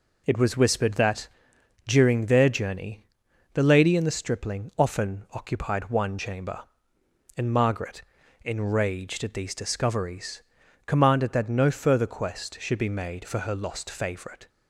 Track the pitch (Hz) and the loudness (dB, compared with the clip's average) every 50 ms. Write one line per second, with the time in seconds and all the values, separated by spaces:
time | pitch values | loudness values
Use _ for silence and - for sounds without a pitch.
0 | _ _ _ _ _ - 123 110 127 113 - 127 127 117 - - 123 110 101 113 | _ _ _ _ _ -2 2 2 2 0 4 4 4 4 4 0 -2 -2 2 2
1 | 113 107 107 - - - _ _ _ _ _ _ _ _ _ _ _ - 113 139 | 2 2 2 -2 -10 -16 _ _ _ _ _ _ _ _ _ _ _ 2 4 6
2 | 131 123 120 117 113 107 123 123 135 135 120 - 107 98 95 92 92 104 107 - | 6 6 4 2 2 4 6 6 6 6 4 0 -4 -4 -4 -6 -8 -12 -12 -14
3 | _ _ _ _ _ _ _ _ _ _ _ 147 139 143 147 147 156 170 175 175 | _ _ _ _ _ _ _ _ _ _ _ 2 6 6 8 8 8 6 4 2
4 | 160 156 - - - - 120 107 - 107 101 98 104 - _ - 143 131 - - | 0 -2 -4 -4 -2 -4 -4 -2 -2 -6 -6 -6 -8 -8 _ 0 0 0 2 -2
5 | 107 98 95 101 107 _ - 113 - - 123 107 - - 104 98 98 95 120 110 | -2 -2 -4 -8 -12 _ -14 -14 -6 -6 -6 -6 -4 -4 -4 -4 -4 -2 -2 -2
6 | 104 98 98 95 - - 95 92 92 95 - - - _ _ _ _ _ _ _ | -2 -2 -4 -6 -8 -8 -8 -8 -8 -10 -10 -10 -14 _ _ _ _ _ _ _
7 | _ _ _ _ _ - _ - 120 120 117 120 117 113 110 - - - - - | _ _ _ _ _ -12 _ -4 -2 0 2 2 2 2 0 -2 -8 -12 -12 -20
8 | - _ _ _ _ _ _ _ - 120 113 110 107 101 104 107 107 101 92 92 | -20 _ _ _ _ _ _ _ -8 -6 -4 -2 -2 0 2 2 2 0 -2 -4
9 | 95 95 - - - 107 - 98 95 92 - - 101 - - - 135 120 110 110 | -8 -10 -8 -8 -8 -6 -6 -8 -8 -8 -10 -10 -6 -8 -4 -2 -2 -2 0 -2
10 | 92 87 90 92 - - - - _ _ _ _ _ _ _ _ _ - 147 143 | -4 -4 -8 -12 -12 -14 -14 -14 _ _ _ _ _ _ _ _ _ -2 2 4
11 | 143 135 135 135 131 120 - 127 110 110 117 120 135 147 135 - - 147 135 120 | 6 6 6 4 2 0 0 -2 -2 0 2 2 2 2 2 2 2 2 2 2
12 | 117 101 - - 107 90 - - - - - - - - 127 107 113 104 101 98 | 2 -2 -4 -8 -8 -8 -8 -10 -14 -14 -14 -12 -4 -4 -2 -2 -2 -4 -2 -4
13 | 90 87 87 90 - - - 107 92 110 104 98 98 87 - - - - - - | -6 -6 -8 -10 -10 -6 -6 -6 -4 -4 -6 -4 -6 -8 -8 -10 -14 -14 -8 -6
14 | 107 92 90 90 - - - _ - _ _ _ _ | -6 -6 -6 -10 -14 -18 -18 _ -20 _ _ _ _